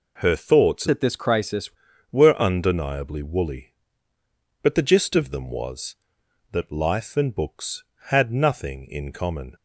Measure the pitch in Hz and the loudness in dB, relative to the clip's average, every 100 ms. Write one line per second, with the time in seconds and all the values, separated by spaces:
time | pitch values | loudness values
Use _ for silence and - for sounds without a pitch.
0 | _ - 98 82 - 156 92 - - 131 | _ -2 0 0 4 6 6 0 -2 0
1 | 127 - - 113 104 104 - _ _ _ | -2 -2 0 0 0 -8 -8 _ _ _
2 | _ 123 151 - 101 92 90 87 71 71 | _ 6 6 6 0 2 0 0 -4 -6
3 | 71 76 73 85 82 65 - _ _ _ | -6 -8 -4 -4 -4 -6 -16 _ _ _
4 | _ _ _ _ _ _ 143 170 139 196 | _ _ _ _ _ _ 0 0 4 2
5 | - 180 92 69 64 62 62 64 - - | 4 -2 -2 -10 -8 -8 -8 -10 -14 -16
6 | _ _ _ _ _ 87 - 76 78 101 | _ _ _ _ _ -8 -6 -2 0 -2
7 | - - 143 - 76 - - - _ _ | -2 -2 -2 -2 -6 -6 -12 -12 _ _
8 | - 135 120 120 151 - - 67 67 71 | 0 0 2 0 0 0 -8 -10 -10 -8
9 | 69 - 90 78 64 - | -8 -6 -6 -6 -10 -16